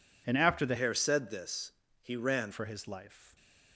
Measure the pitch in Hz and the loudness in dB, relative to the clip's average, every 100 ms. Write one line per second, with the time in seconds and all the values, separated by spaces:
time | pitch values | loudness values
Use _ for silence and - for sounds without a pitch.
0 | _ - - 131 139 - 131 113 123 107 | _ -10 -2 4 4 4 0 2 0 2
1 | - 147 120 101 85 - - _ _ _ | 2 2 2 -8 -8 -10 -10 _ _ _
2 | - 120 123 131 107 98 107 104 - 95 | -8 -2 0 0 -2 -6 -8 -8 -10 -10
3 | 101 - - - - - - | -12 -20 -20 -20 -20 -20 -20